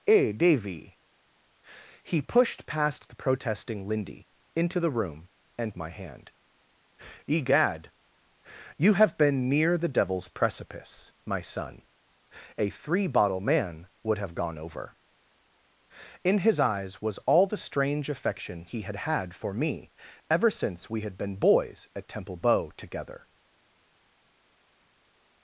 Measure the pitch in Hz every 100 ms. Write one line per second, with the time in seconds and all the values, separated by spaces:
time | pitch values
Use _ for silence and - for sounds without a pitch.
0 | - 214 123 107 175 139 101 82 92 _
1 | _ _ _ _ _ _ - - - -
2 | - 165 - 240 240 - - 156 151 -
3 | - - 135 131 123 107 - 104 98 107
4 | 95 60 - _ _ 160 170 180 160 120
5 | 92 76 87 _ _ - 113 95 82 85
6 | 90 60 - _ _ _ _ _ _ _
7 | - - - 156 131 143 127 82 - _
8 | _ _ _ _ - - - - 175 185
9 | 214 - 147 135 127 143 160 175 165 120
10 | 95 92 - - 113 - 110 92 - -
11 | - _ - 95 87 - 71 - _ _
12 | _ _ _ - - - 104 - - 185
13 | 190 120 104 92 104 156 95 80 90 _
14 | 110 101 95 85 85 78 82 71 50 _
15 | _ _ _ _ _ _ _ _ _ -
16 | - - 180 202 190 151 127 101 95 -
17 | 110 101 - 156 190 202 - 143 139 147
18 | 143 139 113 - - 87 85 117 104 101
19 | 156 147 92 - 107 101 156 90 - _
20 | - - _ 170 220 - 113 90 - 113
21 | 104 92 101 98 175 156 65 - - 101
22 | - 110 98 87 120 107 80 - 98 85
23 | 73 - - _ _ _ _ _ _ _
24 | _ _ _ _ _ _ _ _ _ _
25 | _ _ _ _